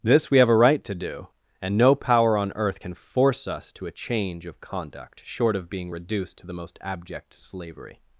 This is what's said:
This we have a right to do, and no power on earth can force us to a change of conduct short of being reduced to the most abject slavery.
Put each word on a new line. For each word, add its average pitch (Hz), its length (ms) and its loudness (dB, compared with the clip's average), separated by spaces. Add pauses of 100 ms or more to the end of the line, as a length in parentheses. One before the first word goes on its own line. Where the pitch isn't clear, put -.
This 131 280 4
we 135 80 6
have 123 100 6
a 117 60 6
right 123 300 4
to 98 100 -6
do, 80 320 -8 (340)
and 98 160 -2
no 127 160 6
power 117 420 2
on 101 200 -2
earth 104 260 -2
can 90 160 -10
force - 540 0
us 78 240 -10
to 92 140 -12
a 82 40 -8
change 92 560 -6
of - 140 -14
conduct - 640 -10
short 113 320 -2
of 87 120 -6
being 90 220 -8
reduced 90 520 -6
to - 60 -18
the 90 60 -10
most 85 300 -12
abject 87 500 -10
slavery. 80 680 -14 (200)